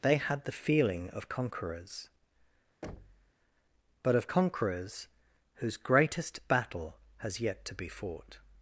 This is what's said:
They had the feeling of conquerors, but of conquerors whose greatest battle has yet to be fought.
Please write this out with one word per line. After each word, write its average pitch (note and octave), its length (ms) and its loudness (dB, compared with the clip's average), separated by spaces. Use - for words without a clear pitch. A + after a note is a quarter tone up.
They C#3+ 160 6
had C#3+ 280 -2
the C3 60 -4
feeling G2 600 2
of - 180 -8
conquerors, F#2 800 -6
but B2+ 100 4
of A#2+ 140 2
conquerors G#2 840 0
whose A2+ 220 -4
greatest - 680 2
battle F#2+ 500 0
has G#2+ 220 -6
yet G#2+ 260 -2
to F#2+ 80 -8
be F2+ 140 -8
fought. - 520 -10